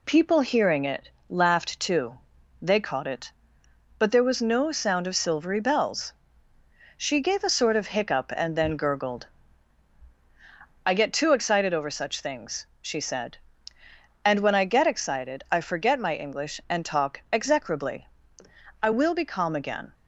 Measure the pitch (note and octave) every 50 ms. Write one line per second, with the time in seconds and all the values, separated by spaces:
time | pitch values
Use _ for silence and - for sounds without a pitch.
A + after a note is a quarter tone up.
0 | _ - - D#4+ D#4+ - E4+ D#4 C4 - - A#3 G#3+ F#3 D#3 C#3+ C#3 C#3 C3+ -
1 | - - _ _ _ _ F#3 F3+ F3 F3 F3 E3+ - - - _ - - F3+ D#3
2 | B2+ A#2 B2+ B2+ _ _ _ - _ _ _ - D#3+ E3+ G3 G#3+ G#3 - C#3 C3+
3 | D3 C#3 C3 - - - _ _ _ _ _ _ _ _ _ _ _ _ - -
4 | A3 G#3 B3 A#3+ B3 B3+ B3 - A#3+ A3+ A3+ A#3+ C#4+ D#4+ D4+ - - G#3+ F#3 F3+
5 | F3 F#3 F#3 - - F3+ D#3+ D3+ D3+ F3+ G3 G#3+ G#3+ B3+ D4 C4+ D#3+ G#2+ - -
6 | - - _ _ _ _ _ - _ _ _ - _ _ _ _ - - _ _
7 | - - D4 D4 C4+ F4+ G4 F#4+ - F#4+ - - B3 A3+ A3 A3 F#3+ - G3 G#3+
8 | G#3 - D3 C3 B2+ - - - E3 E3 D#3 D#3+ D#3+ D#3 D#3 D3 D3+ C#3+ C#3+ C#3
9 | C#3 B2+ B2 A#2 - - _ - _ _ _ _ _ _ _ _ _ _ _ _
10 | - - _ _ _ _ _ _ - - - - - _ _ _ _ - F#3 F#3+
11 | A3 G#3+ - - C#4+ E4 D4 A3+ - - G#3+ G3+ G3 F#3+ F3 D#3+ D3 D3 - -
12 | C#3+ D3 - - - C#3+ C3+ A#2+ A2 C3 - - - _ _ _ - - - D#3
13 | C3+ - C3+ B2+ A#2 B2 - - - - _ _ _ - _ _ - - - -
14 | _ _ _ _ _ - G#3 G#3 G3+ G#3 G3+ G3 F#3+ F#3 A3 B3+ D#4 E4 B3+ -
15 | - - C#3 C3 B2+ C3 C3 C3+ - - F3+ E3+ D#3+ - F3+ E3 D#3+ A#3 D4 C4
16 | G#3+ E3+ D3+ - C#3 C#3+ C3+ C#3 D3 D3+ - - - - C#3+ C3+ D#3+ - - D3
17 | C#3 C#3 - - _ _ - A3+ A3 B3+ C#4+ G3 - - E3 C#3+ C#3+ C3 B2 -
18 | - - - _ _ _ _ - - - _ - - - - _ - A3 A3 A#3
19 | D4 E4 E4+ E4+ D#4+ - - F#3+ F3 E3 D#3+ D3 C#3 C#3 A2+ - - - - _
20 | _